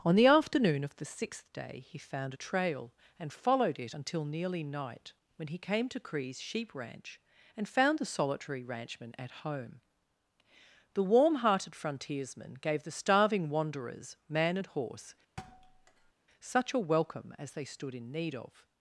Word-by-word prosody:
On 170 +1 +6
the 225 +4 +10
afternoon 260 - +7
of 145 +1 -7
the 150 - -10
sixth - - -8
day 130 - -11
he 150 - -13
found 135 -1 -7
a 130 - -14
trail 160 -11 -2 0.3
and 160 -4 -9
followed 245 - +2
it 120 +3 -8
until 150 +2 -4
nearly 170 +3 -3
night, 145 -4 -8 0.2
when 160 -2 -9
he 165 - -6
came 210 +7 -1
to 260 0 -7
Cree's 130 - -6
sheep 220 0 -5
ranch, - - -11 0.4
and 210 -2 -4
found 275 +8 +5
the 270 - -2
solitary 140 - -2
ranchman 120 -1 -10
at 130 0 -12
home. 145 -7 -7 1.1
The 195 - +2
warm 255 - +7
hearted 195 -7 +3
frontiersman 140 -3 -7
gave 150 -1 -1
the 165 - -10
starving 200 +2 +4
wanderers, 145 -5 -4
man 165 +4 +2
and 195 -1 -3
horse, - - -7 1.3
such 250 0 0
a 260 - +3
welcome 160 -6 0
as 145 -2 -11
they 150 - -8
stood 135 +2 -9
in 120 -1 -11
need 160 +1 -4
of. 120 -3 -13
155 Hz, 165 wpm, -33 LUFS, 140-200 Hz, 1.3 s, the